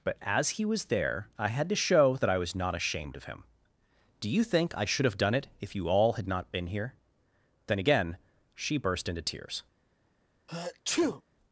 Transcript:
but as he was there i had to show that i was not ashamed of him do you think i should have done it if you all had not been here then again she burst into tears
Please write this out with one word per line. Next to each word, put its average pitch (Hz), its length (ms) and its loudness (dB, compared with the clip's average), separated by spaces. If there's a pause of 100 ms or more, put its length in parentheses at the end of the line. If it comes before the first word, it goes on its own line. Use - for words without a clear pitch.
but - 180 -4
as 107 300 0
he 214 140 -4
was 214 200 -2
there 82 520 -2
i 107 120 -2
had 143 200 -2
to 208 60 0
show 143 420 6
that 110 120 2
i 92 80 4
was 87 180 -2
not 90 200 0
ashamed 76 400 -4
of 69 100 -14
him 50 180 -14 (760)
do 104 100 -4
you 190 140 2
think 170 320 0
i 107 100 0
should 135 200 0
have 110 120 2
done 101 160 2
it 139 140 -2 (120)
if - 160 -10
you 90 120 -2
all 104 260 4
had 101 140 -4
not 92 240 -4
been 87 160 -2
here 104 280 -4 (720)
then 101 120 2
again 95 400 2 (360)
she - 240 -4
burst 92 300 -2
into 85 140 -4
tears - 400 -8 (1900)